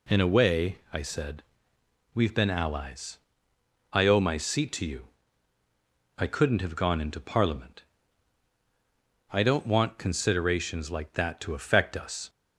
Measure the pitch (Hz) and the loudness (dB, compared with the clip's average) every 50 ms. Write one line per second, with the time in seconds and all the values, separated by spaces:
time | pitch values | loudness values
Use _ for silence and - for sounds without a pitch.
0 | _ - 107 98 92 90 92 120 123 95 85 82 85 95 95 - _ _ - 82 | _ 2 2 4 4 4 6 4 4 4 2 2 -2 -2 -6 -10 _ _ -8 -8
1 | 78 - - - 76 73 73 76 _ _ _ _ _ _ _ _ _ _ _ _ | -8 -6 -8 -8 -8 -8 -10 -14 _ _ _ _ _ _ _ _ _ _ _ _
2 | _ _ _ 117 117 104 - 110 104 101 92 87 82 78 73 71 71 71 73 - | _ _ _ 0 0 0 2 0 0 0 0 0 -2 -2 -4 -6 -8 -10 -14 -14
3 | - - - _ _ _ _ _ _ _ _ _ _ _ _ _ _ _ - 101 | -16 -16 -16 _ _ _ _ _ _ _ _ _ _ _ _ _ _ _ 2 4
4 | 95 98 101 104 95 87 80 78 - - - 143 151 127 - - 95 78 69 64 | 6 6 6 6 4 2 0 -2 -4 -4 -4 -4 -4 -4 -6 -8 -6 -8 -8 -10
5 | 65 _ _ _ _ _ _ _ _ _ _ _ _ _ _ _ _ _ _ _ | -14 _ _ _ _ _ _ _ _ _ _ _ _ _ _ _ _ _ _ _
6 | _ _ _ - 95 82 - - 156 139 120 92 95 85 80 - 92 87 87 80 | _ _ _ -4 -4 -4 2 0 2 2 2 -2 -2 -4 -4 0 0 0 0 0
7 | 76 76 - 78 - - - 117 104 85 73 65 62 - _ - _ _ _ _ | -2 -6 -8 -10 -14 -2 0 2 2 2 0 -6 -10 -16 _ -20 _ _ _ _
8 | _ _ _ _ _ _ _ _ _ _ _ _ _ _ _ _ _ _ _ _ | _ _ _ _ _ _ _ _ _ _ _ _ _ _ _ _ _ _ _ _
9 | _ _ _ _ _ _ - 98 107 123 139 147 - 110 104 110 110 113 - - | _ _ _ _ _ _ -2 0 2 2 2 0 0 2 2 2 2 0 -4 -6
10 | - 98 87 - - 107 95 90 85 90 90 87 - - - 82 78 78 82 80 | -4 -4 -4 0 0 0 0 2 0 0 0 0 -2 -6 -8 -8 -8 -6 -8 -8
11 | 78 - _ - 87 82 78 - - - 78 - - - - 101 87 - - 87 | -8 -6 _ -4 -4 -4 -4 -8 -8 -8 -8 -8 -2 4 4 4 4 2 -8 -12
12 | - - - - - - _ _ _ _ _ | -12 -10 -12 -12 -14 -16 _ _ _ _ _